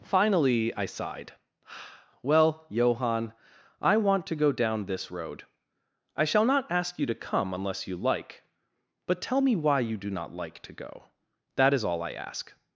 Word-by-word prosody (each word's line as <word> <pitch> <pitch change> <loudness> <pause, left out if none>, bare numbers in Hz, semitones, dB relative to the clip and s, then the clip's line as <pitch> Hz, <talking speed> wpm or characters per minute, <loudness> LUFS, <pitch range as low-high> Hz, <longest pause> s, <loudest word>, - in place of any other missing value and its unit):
Finally 155 - +3
I - - -2
sighed, - - -8 0.9
"Well, 160 +3 +4
Johann, 115 -1 +1 0.5
I 210 - +5
want 195 -4 +2
to 165 - -3
go 150 -1 +3
down 110 -5 -1
this 95 -1 -5
road. 85 -2 -8 0.7
I 155 - +2
shall 210 +8 +4
not 270 +1 +2
ask 180 0 -1
you - - +1
to 115 - -2
come 95 -1 -2
unless 95 +1 -4
you 95 - -4
like; - - -3 0.6
but 180 0 -1
tell 265 +3 +1
me 265 -3 +4
why 150 -5 +3
you 115 -3 -2
do 100 0 -7
not 90 -4 -6
like - - -8
to - - -14
go, - - -13 0.5
that 135 +1 +5
is 135 -5 +1
all 85 -3 -1
I 85 - -4
ask." - - -8
135 Hz, 175 wpm, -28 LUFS, 110-180 Hz, 0.9 s, I